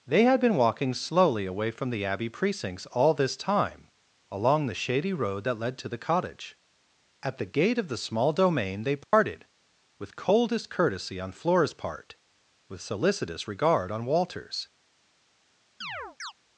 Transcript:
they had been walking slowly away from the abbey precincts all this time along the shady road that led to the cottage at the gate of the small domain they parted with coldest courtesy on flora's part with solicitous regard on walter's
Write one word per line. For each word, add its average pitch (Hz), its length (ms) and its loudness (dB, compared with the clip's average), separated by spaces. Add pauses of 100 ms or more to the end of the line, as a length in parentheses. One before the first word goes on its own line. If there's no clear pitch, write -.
they 160 160 6
had 254 180 6
been 233 140 4
walking 123 400 2
slowly 151 500 2
away 98 240 -2
from 123 220 -4
the 107 140 -2
abbey 98 220 -2
precincts 113 600 -4
all 143 260 4
this 135 240 0
time 180 540 -2 (400)
along 131 340 2
the 110 80 -2
shady 151 400 -2
road 101 300 -2
that 120 160 -2
led 123 180 -4
to - 120 -10
the 117 80 -6
cottage 160 600 -4 (640)
at 135 160 -6
the 117 80 -4
gate 175 320 2
of 214 100 -4
the 123 100 -6
small 120 360 0
domain 135 480 2
they 135 140 0
parted 139 500 0 (540)
with - 160 -12
coldest 220 560 2
courtesy 101 480 -2
on 95 120 -6
flora's 165 440 2
part - 400 -10 (520)
with 92 140 -12
solicitous 107 680 -2
regard 107 460 0
on 113 140 -4
walter's 156 640 -4 (1900)